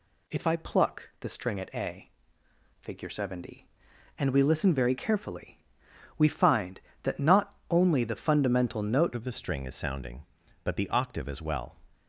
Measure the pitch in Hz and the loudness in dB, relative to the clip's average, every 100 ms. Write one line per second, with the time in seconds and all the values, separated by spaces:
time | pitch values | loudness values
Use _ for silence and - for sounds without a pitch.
0 | _ _ _ 151 165 165 - 190 151 - | _ _ _ -4 -2 -2 0 2 2 0
1 | - _ 113 - 117 98 95 123 95 90 | -20 _ -10 -4 -4 -4 -4 -4 -6 -6
2 | - _ _ _ _ _ _ _ - 95 | -18 _ _ _ _ _ _ _ -12 -8
3 | 90 - 98 90 - - _ _ _ - | -8 -6 -6 -6 -10 -14 _ _ _ -20
4 | - - 135 135 139 156 196 135 123 131 | -20 -4 0 2 4 4 2 4 2 0
5 | - 208 - - - - _ _ _ - | -2 -2 -2 -10 -14 -20 _ _ _ -20
6 | - - 151 - 175 120 92 92 _ _ | -20 0 2 4 4 4 -2 -12 _ _
7 | 135 - 143 196 - _ _ 170 185 143 | -6 0 4 4 2 _ _ 2 4 2
8 | 113 113 - 151 135 123 123 113 104 123 | 0 -2 2 2 4 4 2 0 0 2
9 | 170 117 123 - - 71 65 - 69 67 | 0 -2 -8 -8 -6 -4 -4 -6 -4 -6
10 | 62 62 - _ _ _ - 87 101 120 | -8 -12 -16 _ _ _ -4 -2 0 0
11 | 131 - 67 69 78 71 58 - - _ | -2 -6 -6 -6 -4 -4 -6 -14 -20 _